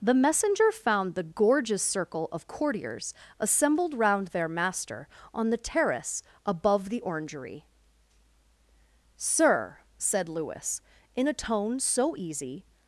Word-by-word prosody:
The 245 Hz, +4 st, +4 dB
messenger 405 Hz, +11 st, +5 dB
found 205 Hz, -, 0 dB
the 180 Hz, -2 st, -6 dB
gorgeous 210 Hz, -, +3 dB
circle 165 Hz, -4 st, -1 dB
of 165 Hz, -2 st, -9 dB
courtiers 300 Hz, -2 st, -4 dB, 0.3 s
assembled 300 Hz, -, +4 dB
round 200 Hz, -6 st, +2 dB
their 170 Hz, -1 st, -2 dB
master 175 Hz, +3 st, -3 dB, 0.3 s
on 225 Hz, 0 st, -1 dB
the 235 Hz, -, +1 dB
terrace 315 Hz, +8 st, -1 dB, 0.2 s
above 200 Hz, +1 st, +1 dB
the 240 Hz, +3 st, -5 dB
orangery. 155 Hz, -4 st, -8 dB, 1.5 s
"Sir," -, -, +3 dB, 0.2 s
said 190 Hz, -4 st, +1 dB
Lewis, 160 Hz, -1 st, -5 dB, 0.4 s
in 255 Hz, +4 st, +1 dB
a 300 Hz, -, +1 dB
tone 225 Hz, +3 st, -2 dB
so 265 Hz, +4 st, +2 dB
easy 145 Hz, -1 st, -8 dB
205 Hz, 120 wpm, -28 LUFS, 170-260 Hz, 1.5 s, messenger